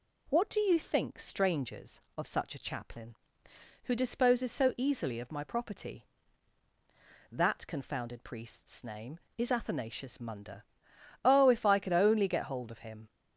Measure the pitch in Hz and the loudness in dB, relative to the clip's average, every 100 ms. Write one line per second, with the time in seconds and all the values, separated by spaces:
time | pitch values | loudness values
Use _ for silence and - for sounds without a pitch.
0 | _ _ - 302 440 427 415 339 - 262 | _ _ 0 2 2 0 4 2 2 -2
1 | 135 - - - 190 156 127 104 98 - | -2 -4 -6 0 2 2 -2 -8 -8 -10
2 | _ - - 147 - 139 - 131 - 120 | _ -10 -2 -2 -2 -10 -8 -8 -8 -12
3 | 113 - _ _ - - - _ - 240 | -12 -16 _ _ -20 -20 -20 _ -4 0
4 | 254 - 247 247 254 - 262 - 277 269 | 0 4 4 4 2 2 2 2 0 0
5 | 147 117 123 151 147 - - - 110 117 | 0 -4 -6 -8 -4 -6 -6 -8 -8 -10
6 | _ _ _ _ _ _ _ _ _ _ | _ _ _ _ _ _ _ _ _ _
7 | - - _ 123 180 - - 147 - 135 | -20 -20 _ 0 0 0 -6 -6 -4 -6
8 | 117 120 - 117 117 - - - 120 107 | -6 -10 -10 -8 -2 -4 -2 -6 -6 -10
9 | 117 165 _ - 240 240 - 160 113 - | -10 -12 _ -2 0 0 -2 -4 -6 -8
10 | 131 - 117 104 98 98 _ _ _ - | -4 -4 -4 -8 -12 -16 _ _ _ -20
11 | - - 247 277 269 240 214 196 185 175 | -20 0 4 6 6 6 4 2 4 4
12 | 208 220 190 175 131 131 117 113 113 110 | 4 4 2 0 -4 -8 -8 -12 -14 -14
13 | 107 _ _ | -18 _ _